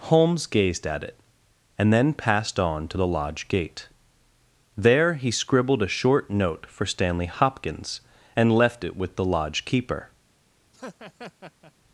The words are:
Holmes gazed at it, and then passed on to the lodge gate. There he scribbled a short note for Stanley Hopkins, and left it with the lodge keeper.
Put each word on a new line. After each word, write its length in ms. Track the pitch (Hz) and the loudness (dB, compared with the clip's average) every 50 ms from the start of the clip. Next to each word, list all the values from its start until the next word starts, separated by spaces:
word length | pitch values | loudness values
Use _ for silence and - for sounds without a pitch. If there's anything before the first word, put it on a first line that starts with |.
| - | 2
Holmes 420 | - 160 160 160 165 170 160 - | 4 6 6 6 4 2 -2 -4
gazed 400 | - - 110 98 92 85 - - | 0 2 2 2 2 0 -4 -6
at 160 | 78 76 73 - | -6 -6 -6 -8
it, 160 | - - _ _ _ _ _ _ _ _ _ _ _ _ | -12 -16 _ _ _ _ _ _ _ _ _ _ _ _
and 160 | - 104 107 110 | 2 4 4 6
then 200 | 117 127 156 147 | 4 4 2 0
passed 460 | - - 113 104 104 110 - - - | -2 -2 0 0 0 -2 -4 -2 -2
on 280 | 92 82 78 78 80 | 0 0 -2 -4 -8
to 100 | 82 - | -6 -4
the 120 | 92 92 | -2 -2
lodge 420 | 90 87 78 73 76 76 - - _ | 0 0 -2 -4 -6 -8 -10 -6 _
gate. 400 | - 95 82 - _ - - - _ _ _ _ _ _ _ _ _ _ _ _ _ _ _ _ _ | -2 -2 -2 -4 _ -18 -20 -20 _ _ _ _ _ _ _ _ _ _ _ _ _ _ _ _ _
There 380 | 101 98 117 123 147 165 175 170 | 4 6 6 6 6 4 0 0
he 140 | 139 127 123 | -2 -4 -4
scribbled 540 | 110 - - - 135 127 127 127 139 117 101 | -4 -4 -2 2 2 2 4 2 0 0 0
a 100 | - - | -4 -2
short 360 | - - 127 139 143 - - | 0 2 2 2 2 0 -2
note 360 | 101 101 98 87 78 - - - | -2 0 0 -2 -2 -6 -12 -20
for 160 | - - 104 | -8 -6 -6
Stanley 400 | 92 - - 98 90 87 87 87 | -6 -2 -2 -2 0 0 -2 -4
Hopkins, 760 | 82 - - 135 135 - - - 80 78 - - - - - _ _ _ _ _ _ _ | -6 0 0 0 0 0 -6 -10 -8 -8 -8 -12 -12 -14 -14 _ _ _ _ _ _ _
and 200 | 117 117 117 113 | 2 4 4 6
left 300 | 113 117 120 - - 92 | 4 4 2 0 -4 -10
it 100 | 82 - | -10 -6
with 220 | 90 92 87 - | -6 -6 -6 -4
the 80 | - 95 | -4 -2
lodge 400 | 92 90 80 78 76 78 - - | 0 0 -2 -2 -4 -6 -8 -4
keeper. 460 | - - 127 123 - 78 71 - - _ _ _ _ _ _ _ _ _ _ _ _ _ _ - 233 - _ 233 202 _ _ - 185 _ _ 196 160 _ _ _ 156 _ _ _ _ | -2 -2 -2 -2 -4 -8 -8 -8 -16 _ _ _ _ _ _ _ _ _ _ _ _ _ _ -16 -16 -16 _ -20 -20 _ _ -20 -20 _ _ -20 -20 _ _ _ -20 _ _ _ _